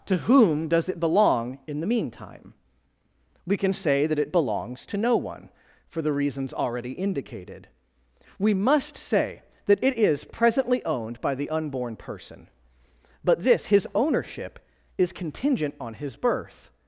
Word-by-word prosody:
To 190 Hz, -, +1 dB
whom 180 Hz, -, +5 dB
does 165 Hz, +2 st, +1 dB
it 185 Hz, -, -4 dB
belong 160 Hz, -, +3 dB
in 150 Hz, -1 st, -5 dB
the 165 Hz, -, -3 dB
meantime? 235 Hz, +1 st, -4 dB, 0.9 s
We 200 Hz, +3 st, +1 dB
can 195 Hz, 0 st, +1 dB
say 145 Hz, -4 st, +2 dB
that 155 Hz, -1 st, -1 dB
it 150 Hz, 0 st, -1 dB
belongs 125 Hz, -, -1 dB
to 205 Hz, -, -5 dB
no 235 Hz, +3 st, +3 dB
one, -, -, -5 dB, 0.4 s
for 165 Hz, -, -5 dB
the 150 Hz, -1 st, 0 dB
reasons 140 Hz, -2 st, -2 dB
already 125 Hz, +1 st, -3 dB
indicated. 180 Hz, -, -6 dB, 0.7 s
We 210 Hz, +2 st, +3 dB
must 260 Hz, +9 st, +2 dB
say -, -, -1 dB, 0.2 s
that 205 Hz, 0 st, +4 dB
it 265 Hz, -2 st, +2 dB
is 180 Hz, -10 st, +2 dB
presently 250 Hz, +2 st, +2 dB
owned 120 Hz, 0 st, -4 dB
by 140 Hz, -, 0 dB
the 145 Hz, +2 st, -5 dB
unborn 135 Hz, -7 st, -3 dB
person, -, -, -13 dB, 0.8 s
but -, -, +3 dB
this -, -, +4 dB
his 200 Hz, -2 st, +4 dB
ownership 290 Hz, +6 st, -1 dB, 0.4 s
is 180 Hz, 0 st, +2 dB
contingent 175 Hz, -, -2 dB
on 115 Hz, -2 st, -8 dB
his 145 Hz, +1 st, -8 dB
birth. 245 Hz, -, -3 dB
160 Hz, 155 wpm, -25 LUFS, 140-205 Hz, 0.9 s, whom